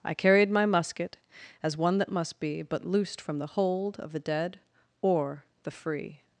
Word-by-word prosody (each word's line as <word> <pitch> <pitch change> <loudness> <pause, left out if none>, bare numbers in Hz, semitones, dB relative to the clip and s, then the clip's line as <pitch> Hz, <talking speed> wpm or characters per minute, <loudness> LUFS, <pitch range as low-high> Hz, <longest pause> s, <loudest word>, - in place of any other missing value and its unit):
"I 165 - -3
carried 195 +4 +7
my 210 0 +4
musket, 175 -3 0 0.4
as 155 -1 -2
one 175 +4 +3
that 200 - 0
must 170 -4 -3
be 150 -1 -4
But 155 +1 -5
loosed 200 -1 0
from 155 -2 -5
the 145 0 -7
hold 195 +1 0
of 155 - -11
the 155 - -3
dead, 160 +6 -3 0.4
or 150 -7 +1 0.2
the - - -7
free! 150 -2 -7
170 Hz, 190 wpm, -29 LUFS, 155-195 Hz, 0.4 s, carried